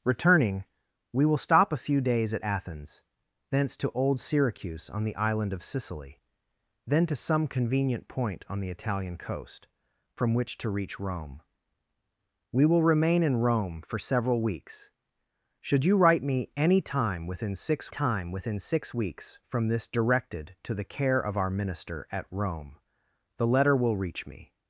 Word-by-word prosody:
Returning 125 - +4 0.5
we 135 +4 +4
will 155 0 +4
stop 165 +6 +5
a 150 - -3
few 140 -1 +1
days 115 -4 +1
at 110 - -3
Athens, 90 -8 -6 0.5
thence 140 -1 +1
to - - -2
old 130 +1 +1
Syracuse 115 - -1
on 105 +1 -4
the 110 -1 -3
island 110 -2 -1
of 90 -2 -7
Sicily, 75 - -5 0.7
then 160 +4 +3
to 155 - -1
some 155 +3 +2
convenient 130 -1 -1
point 110 -9 -4
on 100 0 -5
the 95 - -5
Italian 95 -1 -5
coast - - -9 0.5
from 115 -1 +1
which 120 -1 -1
to 115 - -3
reach 100 -1 -4
Rome. 80 -7 -7 1.1
We 135 +4 +5
will 165 +1 +5
remain 165 +1 +4
in 140 -6 +2
Rome 110 -9 0
for 110 - -5
several 125 0 +1
weeks. 105 -9 -5 0.7
Should 140 0 +1
you 200 +3 +5
write 165 -3 +6
me 130 -3 -2
any 175 +6 +4
time 110 - -2
within 100 +2 -5
six 155 - -1
time 105 -11 -2
within 100 +2 -5
six 160 - -2
weeks 110 - -5
from 115 -2 -2
this 115 -1 -1
directed 115 -8 -1
to 115 - -4
the 105 -1 -5
care 130 +3 +1
of 105 -1 -4
our 95 -1 0
Minister 95 -3 -5
at - - -5
Rome, 90 -8 -5 0.6
the 115 - +2
letter 140 +3 +5
will 120 -5 +2
reach 95 -3 -5
me. - - -17
115 Hz, 165 wpm, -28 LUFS, 95-140 Hz, 1.1 s, write